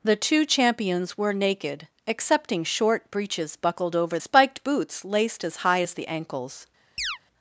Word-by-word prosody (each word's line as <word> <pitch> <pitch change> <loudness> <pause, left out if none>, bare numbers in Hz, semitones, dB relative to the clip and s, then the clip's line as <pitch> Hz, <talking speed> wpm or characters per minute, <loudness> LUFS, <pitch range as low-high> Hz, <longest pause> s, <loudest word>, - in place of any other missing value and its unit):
The 215 -1 +4
two 310 +7 +3
champions 225 - +2
were 210 0 0
naked, 195 -6 -2 0.2
excepting 230 - 0
short 220 +7 +1
breeches 185 -6 -4
buckled 175 0 -2
over 170 0 0
spiked 270 - +5
boots 280 -7 -3
laced 210 +3 -1
as 170 +2 -5
high 180 0 +4
as 175 0 -3
the - - -8
ankles. 145 -6 -8
195 Hz, 145 wpm, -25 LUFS, 170-225 Hz, 0.2 s, spiked